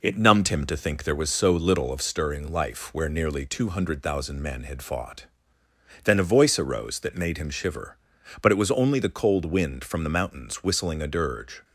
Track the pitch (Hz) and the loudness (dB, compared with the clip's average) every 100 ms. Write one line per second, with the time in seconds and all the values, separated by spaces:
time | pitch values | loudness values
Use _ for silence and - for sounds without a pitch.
0 | 110 98 110 104 87 78 69 78 80 73 | 0 4 6 6 4 0 -2 -2 -2 -4
1 | - 73 78 - 98 85 87 92 64 67 | -2 -2 -2 2 4 4 4 2 0 -4
2 | - - 76 73 76 82 65 - - 80 | -4 -2 -2 -4 -4 -4 -4 -6 -8 -4
3 | 78 80 80 69 69 - 113 90 90 71 | -2 0 -2 -2 -6 -4 -2 -2 -2 -2
4 | 78 71 67 69 73 62 62 69 - 64 | -4 -4 -6 -6 -6 -8 -10 -12 -6 -6
5 | 58 - - _ _ _ _ _ _ - | -8 -16 -20 _ _ _ _ _ _ -4
6 | - 101 87 120 143 - 69 58 55 - | 2 2 6 6 6 4 -2 -4 -6 -8
7 | - 90 85 78 78 71 90 73 - - | -8 -4 -4 -2 -6 -4 -6 -6 -14 -18
8 | _ _ - - 107 101 101 - 131 139 | _ _ -20 0 2 4 4 4 4 2
9 | 101 - 110 98 82 92 78 65 - 85 | 0 2 2 2 2 0 0 -4 -6 -4
10 | 78 85 95 69 60 - 92 98 90 78 | 0 0 -2 -6 -12 -4 -2 0 -2 -4
11 | 73 85 76 55 - - _ | -4 -2 -2 -4 -12 -18 _